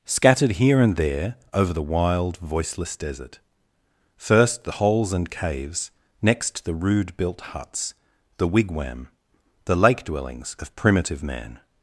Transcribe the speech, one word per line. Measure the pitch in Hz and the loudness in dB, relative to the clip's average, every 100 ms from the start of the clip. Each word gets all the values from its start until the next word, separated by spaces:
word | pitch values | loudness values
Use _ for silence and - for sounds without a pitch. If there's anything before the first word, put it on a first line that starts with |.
Scattered | - - 131 127 135 | -6 4 4 6 2
here | 92 131 135 | 2 4 6
and | 117 | 4
there | 85 76 69 95 120 _ | 4 0 -2 -6 -8 _
over | 98 92 | 0 0
the | 82 | -2
wild, | 76 82 87 90 90 87 | -2 0 2 0 -2 -6
voiceless | 82 80 82 - 82 | -4 -4 -4 -8 -10
desert, | - 76 67 62 - _ _ _ _ _ _ _ _ | -8 -10 -10 -16 -20 _ _ _ _ _ _ _ _
first | - 110 120 - | 2 4 4 0
the | - | -10
holes | - 104 110 104 | -2 0 0 0
and | 92 87 | -2 -4
caves, | - 87 69 71 85 - _ _ _ | -6 -6 -6 -8 -10 -12 _ _ _
next | 104 117 - - | 0 0 -4 -8
the | - | -6
rude | 82 92 104 92 85 | -2 0 0 0 -4
built | 90 87 | -4 -4
huts, | - - - - - _ _ _ _ - | -12 -12 -10 -10 -10 _ _ _ _ -2
the | 87 | 2
wigwam, | 104 104 78 65 62 64 _ _ _ _ _ | 2 0 -4 -6 -10 -16 _ _ _ _ _
the | - 87 | -2 4
lake | 107 127 | 4 2
dwellings | - 76 65 62 - - | -4 -8 -8 -12 -14 -14
of | - | -14
primitive | - 110 95 85 73 | 2 4 4 2 -6
man. | 73 60 57 60 _ _ | -6 -8 -10 -18 _ _